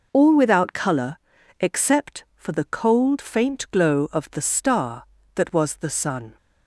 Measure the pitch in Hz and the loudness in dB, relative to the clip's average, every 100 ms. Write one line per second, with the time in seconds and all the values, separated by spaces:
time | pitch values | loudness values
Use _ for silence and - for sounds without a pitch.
0 | _ 277 294 302 247 185 180 - 196 151 | _ 4 6 6 4 2 0 -2 -2 0
1 | 123 - _ _ _ _ 180 - - 285 | -2 -10 _ _ _ _ -4 -2 2 0
2 | - - _ _ - 156 - - 226 233 | 0 -20 _ _ -6 -6 -6 -2 2 2
3 | 262 285 - 226 262 269 - 190 165 143 | 2 -2 -4 -2 -2 -4 -4 0 2 2
4 | 147 156 - 156 - - 277 233 127 117 | 0 -4 -6 -8 -4 -2 0 0 -2 -10
5 | - _ _ - 175 170 151 - 156 - | -18 _ _ -6 -2 0 -2 -4 -8 -6
6 | 156 127 113 - _ _ | -6 -6 -10 -20 _ _